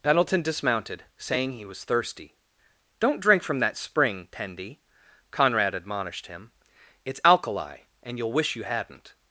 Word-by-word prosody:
Pendleton 170 +5 +3
dismounted, 150 -8 -2
saying 130 +1 -2
he 110 -4 -13
was 95 -1 -12
thirsty. 120 -1 -4 0.6
"Don't 270 +6 +2
drink 205 -2 +6
from 150 -5 -3
that - - +1
spring, 100 - 0
Pendy," 95 -1 -10 0.5
Conrad - - +3
admonished 100 -1 -7
him. - - -16 0.5
"It's 135 0 -7
alkali, 175 +1 +4 0.2
and 120 0 -9
you'll 115 -1 -4
wish 155 +1 +1
you - - -9
hadn't." - - -7
130 Hz, 140 wpm, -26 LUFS, 105-160 Hz, 0.6 s, drink